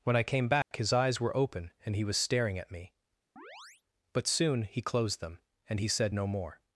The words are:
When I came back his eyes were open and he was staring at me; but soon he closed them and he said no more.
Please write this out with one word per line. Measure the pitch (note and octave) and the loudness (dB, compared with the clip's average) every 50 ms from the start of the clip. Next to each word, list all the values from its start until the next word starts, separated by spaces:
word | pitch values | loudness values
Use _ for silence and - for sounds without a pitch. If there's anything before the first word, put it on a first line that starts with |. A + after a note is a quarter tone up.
| _ | _
When | B2 A#2+ | 4 4
I | A#2+ A2+ | 4 4
came | - - C3 B2 | 2 0 0 2
back | A#2 C#3+ D3 - _ - | 4 2 2 2 _ -4
his | - A2+ - | -4 0 2
eyes | B2+ B2 C3 C3 B2 - | 4 4 4 2 2 0
were | A#2 A#2 - | 0 0 2
open | C3 C#3 B2+ - F2+ E2+ E2+ _ _ - | 2 0 0 -2 -8 -10 -10 _ _ -6
and | A2+ G#2 | -2 -2
he | G#2 G#2+ | 0 0
was | G#2 G2+ | 0 0
staring | - - - B2+ B2 A#2+ G#2+ F#2+ F#2 | -2 0 0 2 0 2 0 -2 -4
at | - _ | -8 _
me; | F2 E2+ F2+ - _ _ _ _ _ _ _ _ _ - F#4+ - - - - - - _ _ _ _ _ _ _ | -12 -14 -14 -16 _ _ _ _ _ _ _ _ _ -20 -20 -20 -20 -20 -20 -20 -20 _ _ _ _ _ _ _
but | _ B2+ - | _ -4 -2
soon | - - - E3+ D#3+ C3+ A#2+ | -2 0 2 2 2 2 2
he | A2 G2+ - B2 | -2 -2 -4 -4
closed | - - - A#2+ A#2 G#2 - - | -4 0 0 2 2 0 -2 -6
them | - E2 E2+ - _ _ _ _ _ - | -8 -12 -12 -14 _ _ _ _ _ -4
and | A2 F#2+ | -2 -2
he | A2 G#2+ | 0 0
said | - - A#2 G#2 | 0 0 0 0
no | G#2 G2+ G2 | 0 0 0
more. | G2 G2+ G2 F2+ D2+ - _ _ _ _ | 0 -2 -2 -4 -6 -10 _ _ _ _